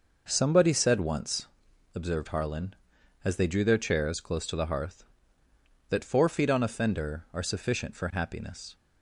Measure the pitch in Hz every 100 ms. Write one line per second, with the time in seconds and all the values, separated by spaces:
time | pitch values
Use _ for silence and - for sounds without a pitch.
0 | _ _ - - 135 170 170 143 123 117
1 | 78 76 - - - _ _ _ _ -
2 | 87 82 73 82 76 78 92 - _ _
3 | _ _ 98 90 90 98 104 110 - 80
4 | 76 85 - 82 - 80 80 71 80 -
5 | - _ _ _ _ _ _ _ _ 147
6 | - 127 160 - 143 131 117 - 113 85
7 | 76 76 - 85 85 98 - 123 - -
8 | 90 92 85 76 71 - - - _ _